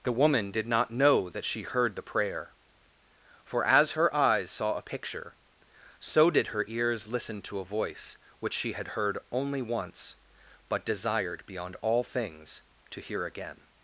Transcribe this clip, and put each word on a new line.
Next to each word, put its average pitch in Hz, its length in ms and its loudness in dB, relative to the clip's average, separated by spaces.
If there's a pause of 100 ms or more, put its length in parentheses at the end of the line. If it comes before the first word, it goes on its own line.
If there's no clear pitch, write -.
The 127 80 0
woman 120 400 4
did 110 160 -2
not 117 240 2
know 123 380 4
that 101 160 -8
she - 160 -4
heard 120 340 0
the 92 60 -6
prayer, 92 520 -2 (920)
for 120 220 -2
as 139 260 6
her - 220 2
eyes 113 360 2
saw 107 280 -2
a - 40 -6
picture, - 560 -10 (640)
so 160 300 6
did 135 180 4
her 107 200 0
ears 117 400 -2
listen 110 340 -4
to - 160 -6
a 95 60 -4
voice 95 520 -4 (220)
which 110 160 -2
she - 180 -2
had 98 160 -6
heard 101 300 0 (120)
only 139 300 -2
once, 107 560 -6 (520)
but 101 180 0
desired 104 600 -2
beyond 90 360 -8
all 113 200 2
things 80 600 -6 (280)
to - 100 -10
hear 92 260 -4
again. 82 360 -10 (220)